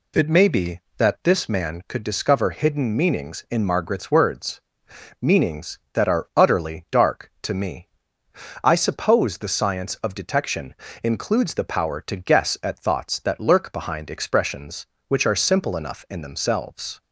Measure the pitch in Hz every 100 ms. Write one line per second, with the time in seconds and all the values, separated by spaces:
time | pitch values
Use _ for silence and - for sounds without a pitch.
0 | _ - 151 165 196 127 87 85 _ _
1 | 110 - 165 190 - 98 82 82 - 123
2 | 110 101 - 139 101 - 151 143 123 110
3 | 180 95 71 87 _ 120 98 90 85 98
4 | - 160 107 65 - - _ _ _ -
5 | - - 131 190 101 76 - - _ -
6 | 101 85 - - 175 98 80 80 _ 123
7 | 95 - - _ - 95 98 67 - _
8 | _ _ _ - - - 127 175 - -
9 | - 233 123 - 101 - 101 92 95 -
10 | 107 98 90 139 - - 67 - - -
11 | 117 113 - 233 190 - 90 95 82 76
12 | - 95 - 143 - - 98 - - 71
13 | - - - - 110 185 - 92 - 78
14 | 78 80 - 107 87 69 73 - - _
15 | _ 135 117 101 - 190 117 87 73 -
16 | - 95 71 69 - 107 - - - -
17 | _